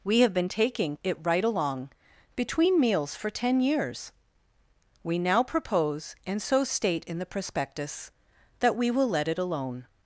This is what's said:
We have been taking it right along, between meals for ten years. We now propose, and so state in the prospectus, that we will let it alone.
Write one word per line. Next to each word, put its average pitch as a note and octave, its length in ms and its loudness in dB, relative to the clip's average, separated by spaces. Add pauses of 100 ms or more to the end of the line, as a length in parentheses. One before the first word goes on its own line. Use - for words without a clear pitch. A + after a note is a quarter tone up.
We A3 180 4
have A3+ 120 4
been F3+ 160 0
taking G#3+ 540 0
it F#3 180 -2
right E3+ 220 2
along, C#3+ 460 -2 (460)
between E4 440 2
meals G3+ 360 2
for - 140 -6
ten B3+ 320 0
years. B3+ 500 -2 (920)
We E3+ 160 -2
now F#3 240 4
propose, D#3+ 720 -2 (100)
and G3+ 160 -4
so C4+ 220 2
state F#3 420 -2
in E3+ 140 -6
the F3+ 60 -6
prospectus, - 840 -6 (480)
that A#3+ 160 4
we A#3+ 160 0
will C4 160 2
let D#3+ 200 0
it D#3+ 100 0
alone. C3+ 480 -4 (200)